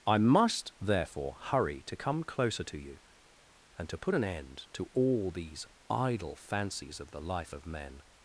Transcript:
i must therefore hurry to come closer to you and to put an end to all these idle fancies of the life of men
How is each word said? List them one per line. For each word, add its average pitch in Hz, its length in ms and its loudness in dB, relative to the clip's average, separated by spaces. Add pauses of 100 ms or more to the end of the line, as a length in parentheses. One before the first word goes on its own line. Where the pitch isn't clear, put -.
i 107 100 8
must 151 540 6 (100)
therefore 80 560 0
hurry 76 480 0
to - 100 -8
come 156 280 -2
closer 117 400 -2
to - 140 -8
you 69 200 -12 (800)
and 85 120 -6
to - 80 -6
put 190 180 0
an 143 100 2
end 73 500 -6
to - 200 -6
all 123 380 2
these 80 340 -8 (240)
idle 110 460 0
fancies 98 640 -4
of - 100 -12
the 73 120 -10
life 85 320 -4
of 73 140 -12
men 71 360 -10 (240)